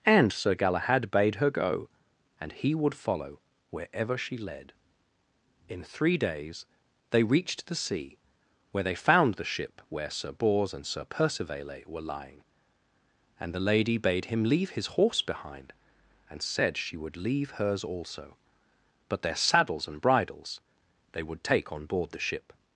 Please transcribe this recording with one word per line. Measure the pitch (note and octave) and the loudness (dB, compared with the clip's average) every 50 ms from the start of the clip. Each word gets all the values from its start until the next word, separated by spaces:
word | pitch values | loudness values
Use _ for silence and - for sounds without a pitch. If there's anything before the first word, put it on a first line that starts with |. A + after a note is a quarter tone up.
| _ | _
And | G#3+ A3 G3 C3+ G2 - | 8 8 8 8 6 4
Sir | - - G#2 F#2 | 2 2 2 2
Galahad | - G2 F#2 F2+ E2+ - - B2+ C3 A#2 G2 | 4 2 2 2 2 2 2 2 2 2 2
bade | - G2+ G#2 G#2+ G#2 | 4 4 4 4 4
her | G2 C#3+ C#3+ | 2 0 0
go, | - - - F#2 - - - - _ _ _ _ _ _ _ _ _ _ | 2 0 0 0 0 -2 -4 -10 _ _ _ _ _ _ _ _ _ _
and | D#2 D#2 | -12 -12
he | - - - C#3 D#3 | -8 -2 0 0 0
would | D#3+ D3+ D3 C#3 | 2 0 -2 -2
follow | - - A#2 G2 D#2+ C#2 C#2 C#2+ _ _ _ _ _ _ _ | -2 -4 -2 -2 -2 -4 -10 -12 _ _ _ _ _ _ _
wherever | - D#2+ E2+ - - G2+ A2 A2+ B2+ | -10 -10 -10 -8 -4 -4 -2 -2 -2
she | B2+ - - B2+ | -4 -4 -8 -8
led. | A2+ G#2+ F2+ D2 C2 C#2 C#2+ _ _ _ _ _ _ _ _ _ _ _ _ _ _ _ _ _ _ _ - | -8 -8 -8 -10 -10 -14 -18 _ _ _ _ _ _ _ _ _ _ _ _ _ _ _ _ _ _ _ -10
In | - F2+ E2+ | -10 -10 -10
three | - - - D3+ E3+ F3+ | -12 -4 0 2 2 4
days | D#3 A#2+ F#2 D#2 D2 D2 D#2+ E2 - - _ _ _ _ _ _ _ _ _ | 2 0 0 -2 -4 -8 -10 -12 -14 -16 _ _ _ _ _ _ _ _ _
they | - A#2 A#2 | 4 4 4
reached | G#2 C3 E3 F3+ - - - - | 6 4 2 2 0 -8 -8 -8
the | - E3+ | -8 -6
sea, | - - - G#2 E2 C#2 C2+ - _ _ _ _ _ _ _ _ _ _ _ | -6 -4 -4 -4 -4 -4 -8 -14 _ _ _ _ _ _ _ _ _ _ _
where | - G2+ F2+ | -4 -2 0
they | F#2 F#2 | 0 -4
found | - - - D#3+ F3+ D#3+ A#2+ - | 2 4 6 6 6 6 4 2
the | - D#2+ | -2 -6
ship | - - - D2 - _ - - _ | -6 -6 -6 -6 -8 _ -20 -14 _
where | D#2 D2+ D2+ D2 | -8 -6 -6 -6
Sir | - - - C#2+ | -6 -8 -8 -8
Bors | C#2+ _ A#2 G#2+ G2+ G2+ G2+ F#2 - | -4 _ 2 4 4 4 0 -2 -4
and | C#2+ D2 | -10 -10
Sir | - - D2 C2+ | -8 -8 -8 -8
Percivale | _ - - D#3+ D3+ - - F#2 D#2 D2 C#2+ C#2+ C#2+ C#2 D2 - | _ -2 0 0 0 0 -4 -6 -6 -6 -8 -8 -10 -12 -14 -12
were | D2+ D#2+ E2 | -10 -10 -8
lying. | D#2+ D#2 D2 C#2 C#2 C2+ C#2 C#2+ _ _ _ _ _ _ _ _ _ _ _ _ _ _ _ _ _ _ _ _ | -6 -6 -8 -8 -10 -14 -18 -20 _ _ _ _ _ _ _ _ _ _ _ _ _ _ _ _ _ _ _ _
And | - E2+ E2 | -8 -4 -2
the | F#2 | 0
lady | F#2+ G2+ G#2+ A2 A2 A2+ A#2 | 2 4 4 4 4 2 0
bade | A2 G2 F#2+ F2+ F#2 - | 2 2 2 2 2 -2
him | - A2+ A2+ G#2+ | -2 0 0 2
leave | A2 C#3 E3+ F#3+ - | 2 2 2 0 -2
his | - A#2 G2 | -4 -6 -6
horse | - - - F#2+ A#2 - - | -2 2 2 2 2 2 -2
behind | - - E2 - - D2+ C#2+ C#2 C2+ C2 - _ _ _ _ _ _ _ _ _ _ _ | -4 -4 -8 -8 -10 -14 -14 -14 -18 -20 -20 _ _ _ _ _ _ _ _ _ _ _
and | D#2 - | -12 -10
said | - - - - C#3 F#2 D#2+ | -8 -6 -2 0 0 0 0
she | - - - - | -4 -8 -8 -8
would | E2 D#2 D#2+ - | -8 -10 -10 -8
leave | F2 F#2 A2+ C3+ C#3+ C#3+ C3+ | -6 -4 -2 -2 -2 -4 -6
hers | - - G#2 G2+ G2+ F#2+ - | -4 -2 0 0 0 -2 -4
also, | - F2+ F2+ D#2+ - - - C#2+ C#2 - _ _ _ _ _ _ _ _ _ _ _ _ _ _ | -6 -8 -8 -8 -10 -12 -14 -14 -16 -20 _ _ _ _ _ _ _ _ _ _ _ _ _ _
but | _ G#2 - | _ -4 -2
their | - E2+ D#2 | -2 -4 -2
saddles | - - - - E3+ E3 - E2 D2+ - | 0 2 4 6 4 4 2 -2 -6 -6
and | - D2+ D2+ | -10 -10 0
bridles | - B2+ C3 A#2+ F#2+ - D2+ D2+ D2 - - - _ _ _ _ _ _ _ _ _ _ | 4 4 4 4 2 -2 -8 -16 -14 -14 -14 -14 _ _ _ _ _ _ _ _ _ _
they | - - | -10 -8
would | E2 D#2 D#2+ D#2+ - | -8 -8 -10 -8 0
take | - C#3 G2 - - | 2 2 2 2 -4
on | D#2+ D2+ D2+ | -10 -10 -6
board | D2 G2+ F2+ E2 - | -2 -2 -2 -2 -2
the | - - | -6 -8
ship. | - - - D#2 _ _ - _ _ _ _ | -6 -6 -6 -8 _ _ -20 _ _ _ _